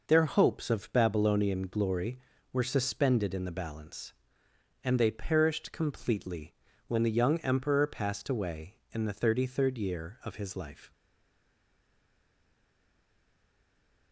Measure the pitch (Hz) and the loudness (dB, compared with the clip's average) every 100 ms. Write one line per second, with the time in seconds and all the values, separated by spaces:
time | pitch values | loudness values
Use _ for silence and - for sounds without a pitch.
0 | - 165 160 - 151 - - 110 - 123 | 4 4 4 4 4 2 -2 -2 2 2
1 | 113 107 107 104 101 92 95 107 98 90 | 4 4 2 4 2 -2 -2 -2 0 0
2 | 98 127 _ _ _ 127 123 135 127 - | -2 -8 _ _ _ -4 0 -2 -2 0
3 | 135 123 101 92 92 85 82 76 78 - | 2 2 0 -2 -4 -6 -8 -8 -14 -16
4 | - _ _ _ _ _ _ _ 131 127 | -16 _ _ _ _ _ _ _ -2 2
5 | 113 - - 156 156 151 - - 156 - | 2 0 0 4 2 0 -10 -4 -4 -2
6 | - 104 - 85 76 _ _ _ _ 113 | -2 -2 -2 -8 -10 _ _ _ _ 0
7 | 117 110 123 165 131 131 139 143 147 - | 2 2 2 0 0 -2 0 0 0 -2
8 | 101 101 - 120 90 78 82 _ _ 113 | -4 -4 -4 -2 -2 -6 -10 _ _ -4
9 | 110 101 120 117 127 - 135 127 95 87 | -4 0 0 2 -2 0 -2 0 -4 -4
10 | 82 110 110 - 98 95 76 73 - _ | -8 -10 -12 -8 -8 -8 -10 -14 -20 _
11 | _ _ _ _ _ _ _ _ _ _ | _ _ _ _ _ _ _ _ _ _
12 | _ _ _ _ _ _ _ _ _ _ | _ _ _ _ _ _ _ _ _ _
13 | _ _ _ _ _ _ _ _ _ _ | _ _ _ _ _ _ _ _ _ _
14 | _ | _